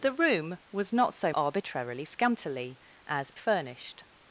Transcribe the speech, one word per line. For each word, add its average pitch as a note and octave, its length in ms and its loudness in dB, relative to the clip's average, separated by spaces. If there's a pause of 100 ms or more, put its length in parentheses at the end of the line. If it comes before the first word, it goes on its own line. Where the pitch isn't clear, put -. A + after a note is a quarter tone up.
The C4+ 100 4
room G#3+ 460 2 (140)
was G3 200 -2
not A#3+ 220 4
so F3 180 2
arbitrarily C#3+ 720 -2
scantily C#3+ 720 -2 (300)
as C#3 260 -2
furnished. D3 680 -2 (260)